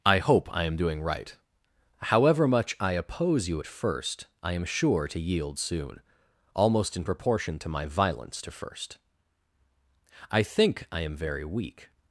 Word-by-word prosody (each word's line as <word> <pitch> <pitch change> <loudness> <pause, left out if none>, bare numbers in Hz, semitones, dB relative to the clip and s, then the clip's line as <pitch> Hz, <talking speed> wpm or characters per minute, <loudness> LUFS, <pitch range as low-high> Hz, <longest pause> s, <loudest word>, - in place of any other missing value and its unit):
I 100 -1 +9
hope 95 - +4
I 85 - 0
am 80 -1 -1
doing 80 -2 -1
right. 80 -1 -4 0.6
However 155 0 +5
much 120 -3 +2
I 95 -2 +1
oppose 140 - 0
you 80 -3 -2
at 75 - -7
first, - - -4 0.2
I 85 - -2
am 85 0 -3
sure 85 - +1
to - - -6
yield 80 -4 -3
soon; 80 -5 -4 0.5
almost 105 0 +3
in 90 - -4
proportion 80 - -1
to - - -9
my 75 -2 -4
violence 90 +3 -1
to - - -10
first. - - -11 1.3
I 110 0 +5
think 215 - +2
I 80 - -3
am 75 -2 -5
very 75 -1 -5
weak." 75 - -7
85 Hz, 165 wpm, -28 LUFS, 80-105 Hz, 1.3 s, I